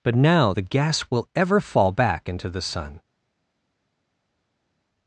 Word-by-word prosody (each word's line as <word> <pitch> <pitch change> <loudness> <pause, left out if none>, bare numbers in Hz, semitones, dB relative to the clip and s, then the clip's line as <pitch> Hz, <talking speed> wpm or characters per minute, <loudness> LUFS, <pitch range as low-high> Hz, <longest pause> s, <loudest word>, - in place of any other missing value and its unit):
But 120 -1 0
now 150 +3 +4
the 105 - -3
gas 140 +10 -1
will 120 -2 -2
ever 190 +3 +2
fall 95 - +1
back 90 - -1
into 90 +1 -8
the 95 +1 -8
sun. 80 -5 -7
120 Hz, 130 wpm, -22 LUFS, 95-150 Hz, -, now